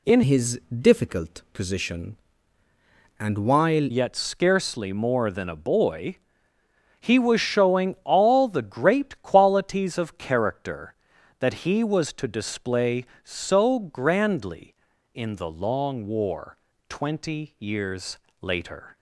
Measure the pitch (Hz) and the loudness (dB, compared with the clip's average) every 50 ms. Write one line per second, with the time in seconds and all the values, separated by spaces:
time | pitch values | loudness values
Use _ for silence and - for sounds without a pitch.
0 | _ 131 151 247 226 131 139 131 120 120 120 - _ _ 120 117 127 233 233 - | _ 4 4 6 6 4 4 2 2 -2 -4 -8 _ _ -10 4 6 6 6 6
1 | 120 - - 90 82 - _ - _ _ _ - 101 87 95 90 - - 87 85 | 2 -4 -4 -8 -8 -8 _ -20 _ _ _ -8 -6 -4 -4 -4 -4 -6 -8 -10
2 | 87 95 110 _ _ _ _ _ _ _ _ _ _ _ _ _ _ _ _ _ | -10 -12 -14 _ _ _ _ _ _ _ _ _ _ _ _ _ _ _ _ _
3 | _ _ _ _ 107 107 101 104 101 117 139 147 160 165 160 156 147 127 117 127 | _ _ _ _ -4 -4 -2 0 2 2 4 4 4 2 2 0 0 0 0 0
4 | 123 110 - - - - - _ 175 180 190 190 - - - 127 104 95 98 104 | -2 -2 -4 -8 -8 -8 -4 _ 2 2 2 2 0 -4 -6 -6 -6 -6 -4 -4
5 | 113 120 127 127 117 104 90 98 92 90 80 78 82 117 160 220 185 98 80 80 | -2 -2 0 0 -2 -2 -4 -4 -6 -8 -8 -8 -4 -2 0 2 0 0 -2 -4
6 | 90 151 190 _ _ _ _ _ _ _ _ _ _ _ _ _ _ _ _ _ | -10 -10 -10 _ _ _ _ _ _ _ _ _ _ _ _ _ _ _ _ _
7 | - - 240 262 240 240 233 214 - - - 214 196 185 185 185 185 190 - _ | 0 2 2 4 4 2 2 2 0 0 2 4 4 4 4 2 0 -2 -6 _
8 | _ - 151 185 208 226 254 269 269 240 185 143 113 101 - 113 123 180 240 277 | _ 2 4 4 6 6 4 4 2 2 0 -4 -4 -4 -8 2 4 4 4 4
9 | 277 _ - _ - - - 196 196 196 196 196 190 - - 196 190 180 - - | -2 _ -12 _ -6 6 6 8 8 8 4 2 -2 -2 -4 -2 -2 -2 -2 -4
10 | 170 156 - - - - 131 120 110 95 - _ _ 92 76 71 78 - _ _ | -6 -6 -8 -18 -2 0 2 2 2 0 -2 _ _ -10 -8 -8 -12 -18 _ _
11 | _ _ _ _ _ _ _ _ 127 127 113 - - 165 196 220 233 214 208 185 | _ _ _ _ _ _ _ _ -2 -2 -2 -2 -2 -2 0 0 0 0 0 0
12 | 151 - - - - 120 104 113 101 - - - _ 123 120 120 123 120 120 123 | 0 -2 -6 -8 -8 -6 -6 -8 -8 -8 -12 -10 _ -2 0 0 0 0 -2 -4
13 | 123 _ - _ _ - - - - - 190 196 214 247 262 247 208 156 - - | -8 _ -20 _ _ -18 -14 -12 -2 2 4 4 4 4 0 -2 -4 -10 -10 -2
14 | 127 156 175 196 214 214 196 139 101 92 82 - - _ _ _ _ _ _ _ | 0 0 2 2 0 0 0 -2 -4 -8 -10 -10 -16 _ _ _ _ _ _ _
15 | _ _ _ 131 117 110 104 92 90 82 80 82 95 107 127 139 139 139 135 120 | _ _ _ -8 -6 -6 -6 -6 -8 -8 -6 -4 -4 -4 -2 -2 -4 -4 -6 -6
16 | 104 98 110 110 104 95 82 73 - - - _ _ _ _ _ _ _ - - | -6 -4 -2 -2 -2 -2 -4 -6 -10 -16 -20 _ _ _ _ _ _ _ -8 -6
17 | 143 147 156 151 - 160 156 151 156 147 _ _ 107 104 107 104 101 95 95 92 | -4 -4 -4 -6 -6 -8 -8 -8 -10 -14 _ _ -8 -6 -4 -4 -4 -4 -6 -8
18 | - - - _ _ _ _ _ - 95 90 87 85 - 76 - - - - _ | -10 -12 -14 _ _ _ _ _ -6 -4 -4 -4 -4 -10 -14 -16 -18 -20 -20 _